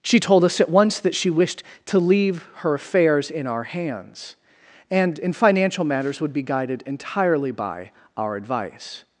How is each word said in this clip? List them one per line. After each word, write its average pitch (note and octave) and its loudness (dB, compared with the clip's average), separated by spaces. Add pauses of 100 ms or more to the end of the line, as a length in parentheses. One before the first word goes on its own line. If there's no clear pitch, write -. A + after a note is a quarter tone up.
She - 4
told F#3 6
us F3 0
at E3+ 4
once G#3 2
that - -2
she - -2
wished E3+ 0 (240)
to G3 2
leave F#3+ 2 (120)
her D#3 -2
affairs D3 2
in D3+ -2
our A#2 -4
hands, A#2 -10 (540)
and F#3 0
in F3+ -4
financial F#3+ 2
matters C#3 -2
would D3+ -2
be C#3+ -2
guided C3 -4
entirely C#3+ -2
by F#2+ -8 (260)
our G#2+ -4
advice. G#2 -8 (160)